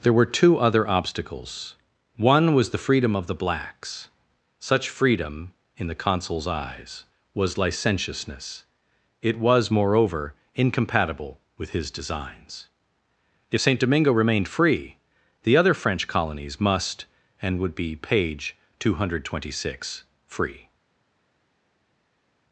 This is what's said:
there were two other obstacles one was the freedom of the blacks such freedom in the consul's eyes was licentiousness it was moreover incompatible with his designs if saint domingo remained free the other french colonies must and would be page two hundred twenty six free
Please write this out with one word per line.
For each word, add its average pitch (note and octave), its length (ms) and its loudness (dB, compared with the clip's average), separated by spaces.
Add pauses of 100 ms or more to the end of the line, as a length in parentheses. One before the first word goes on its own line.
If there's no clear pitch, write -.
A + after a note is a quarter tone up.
there B2 120 4
were A#2 120 8
two F3 320 6
other A2+ 300 2
obstacles - 880 -4 (420)
one D3 380 4
was B2 160 2
the - 80 -4
freedom B2 360 2
of F#2 120 -4
the G2 80 -4
blacks - 720 -8 (500)
such - 300 0
freedom F2 640 -2 (240)
in F#2 100 -6
the E2 140 -6
consul's E2+ 460 -2
eyes C#2 580 -8 (300)
was F#2+ 220 0
licentiousness F2+ 1040 -2 (580)
it A2+ 160 0
was A#2 320 4
moreover G2+ 640 2 (220)
incompatible G2 840 0 (180)
with G2 120 -10
his - 220 -4
designs - 760 -10 (840)
if A2+ 100 0
saint C3 220 2
domingo C#3 320 4
remained A2 340 2
free G#2+ 500 -2 (460)
the A#2+ 140 4
other F3+ 160 4
french - 340 -2
colonies D2 540 -4
must G2 440 0 (380)
and F#2 160 -2
would F2+ 160 -2
be D#2+ 220 -6
page E2 600 -2 (220)
two G#2 160 2
hundred E2+ 300 -2
twenty C#2+ 540 -8
six - 260 -14 (220)
free - 420 -6 (1800)